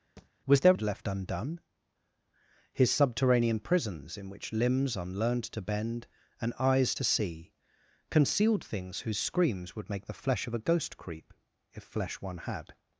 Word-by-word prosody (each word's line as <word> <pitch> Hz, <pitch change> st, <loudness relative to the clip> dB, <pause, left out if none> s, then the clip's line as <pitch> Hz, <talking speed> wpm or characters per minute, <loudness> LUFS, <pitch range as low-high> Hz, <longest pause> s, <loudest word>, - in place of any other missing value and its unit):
Was 140 Hz, 0 st, +7 dB
there 185 Hz, +4 st, +7 dB
had 185 Hz, -, -2 dB
left 105 Hz, 0 st, -3 dB
undone? 105 Hz, -, -4 dB, 1.1 s
His 130 Hz, -3 st, +4 dB
subterranean 125 Hz, -4 st, +3 dB
prisons 105 Hz, -, -2 dB
in 100 Hz, -1 st, -9 dB
which 100 Hz, +3 st, -9 dB
limbs 125 Hz, +1 st, +1 dB
unlearned 110 Hz, +7 st, -1 dB
to 110 Hz, -, -6 dB
bend 110 Hz, +4 st, -3 dB, 0.4 s
and 115 Hz, +1 st, -1 dB
eyes 130 Hz, -1 st, +4 dB
to -, -, -3 dB
see 85 Hz, -8 st, 0 dB, 0.6 s
concealed 205 Hz, +8 st, +4 dB
things 90 Hz, -3 st, -6 dB
whose 110 Hz, -2 st, -3 dB
screams 100 Hz, -, 0 dB
would 110 Hz, -1 st, -8 dB
make 100 Hz, -1 st, -5 dB
the 105 Hz, -, -7 dB
flesh 130 Hz, -4 st, -1 dB
of 120 Hz, -, -5 dB
a -, -, 0 dB
ghost 165 Hz, +7 st, 0 dB
creep, 80 Hz, -3 st, -11 dB, 0.4 s
if -, -, -13 dB
flesh -, -, -5 dB
one 90 Hz, -2 st, -6 dB
had. -, -, -7 dB
115 Hz, 155 wpm, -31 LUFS, 100-130 Hz, 1.1 s, Was